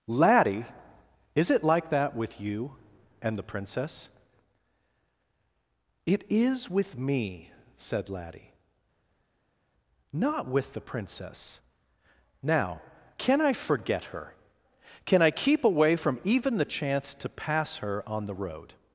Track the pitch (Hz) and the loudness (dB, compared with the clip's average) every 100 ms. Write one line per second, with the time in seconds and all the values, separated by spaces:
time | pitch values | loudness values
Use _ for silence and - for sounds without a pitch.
0 | - 120 170 240 127 98 120 - - - | -4 4 6 8 4 0 -8 -16 -20 -20
1 | _ _ _ - 175 277 156 165 165 143 | _ _ _ 0 4 4 4 2 2 0
2 | 143 117 110 - 104 104 135 - - - | 0 -2 -6 -4 -6 -4 -6 -12 -20 -20
3 | _ _ 113 107 - 104 98 - 147 - | _ _ -4 -4 -6 -8 -6 -6 -6 -8
4 | - _ _ _ _ _ _ _ _ _ | -12 _ _ _ _ _ _ _ _ _
5 | _ _ _ _ _ _ _ _ _ _ | _ _ _ _ _ _ _ _ _ _
6 | - 202 - 214 247 262 - 185 190 117 | 0 0 2 2 2 0 -2 -2 -2 -4
7 | 135 139 104 87 82 - _ _ - 110 | -2 0 -2 -8 -18 -20 _ _ -6 -4
8 | 98 95 85 - - _ _ _ _ _ | -4 -10 -10 -16 -20 _ _ _ _ _
9 | _ _ _ _ _ _ _ _ _ _ | _ _ _ _ _ _ _ _ _ _
10 | _ 147 262 302 131 135 - - - 123 | _ -2 -2 -2 -2 -2 -2 -12 -8 -8
11 | 95 - 90 - - - _ _ _ _ | -8 -12 -12 -14 -16 -18 _ _ _ _
12 | _ _ _ _ 143 156 92 82 - - | _ _ _ _ 0 2 0 -6 -16 -20
13 | - - - 277 302 254 - 135 104 95 | -20 -4 2 4 2 0 0 -2 0 -2
14 | - 85 78 - _ _ _ _ - - | -2 -12 -12 -20 _ _ _ _ -20 -18
15 | - 185 160 - 269 302 226 160 156 165 | 2 6 6 4 2 4 4 6 4 4
16 | 156 127 190 247 269 220 147 - 143 139 | 0 0 0 2 2 0 -2 -2 -2 -2
17 | - - - - - 156 151 - 104 101 | -4 -8 -8 -8 -2 -2 -2 -6 -4 -4
18 | 107 107 104 95 92 78 85 - _ | -4 -6 -6 -6 -6 -8 -16 -20 _